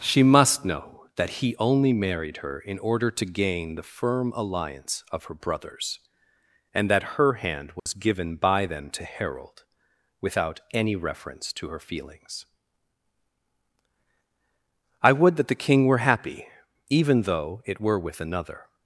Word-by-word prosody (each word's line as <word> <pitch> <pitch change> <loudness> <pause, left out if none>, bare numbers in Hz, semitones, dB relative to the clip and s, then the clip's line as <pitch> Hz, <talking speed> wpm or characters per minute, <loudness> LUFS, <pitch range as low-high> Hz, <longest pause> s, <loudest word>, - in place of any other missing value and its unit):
She 135 - +5
must 140 -1 +8
know 85 -7 -6
that - - -3
he 120 -3 0
only 135 +4 +4
married 90 -8 -2
her 70 0 -8
in 100 +3 -9
order 115 +2 0
to 110 - -3
gain 90 -4 -3
the 85 - -10
firm 120 0 -2
alliance 90 - -5
of - - -7
her - - -12
brothers, - - -6 0.7
and 105 0 +1
that 100 -2 +1
her 140 -2 +5
hand 80 - -6
was - - -6
given 95 -5 -2
by 95 +4 +2
them 75 -5 -9
to - - -6
Harold - - -9 0.6
without 80 0 -2
any 110 -3 +1
reference 90 - -7
to - - -9
her - - -10
feelings. - - -11 2.6
I 125 +3 +10
would 175 +5 +6
that 145 - -1
the 130 - -2
king 135 -2 +6
were 130 -1 +5
happy, 125 -2 +1 0.4
even 145 -5 +4
though 100 0 -3
it 100 - -6
were 105 -1 +1
with 85 - -9
another. 85 0 -7
105 Hz, 150 wpm, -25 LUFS, 90-125 Hz, 2.6 s, I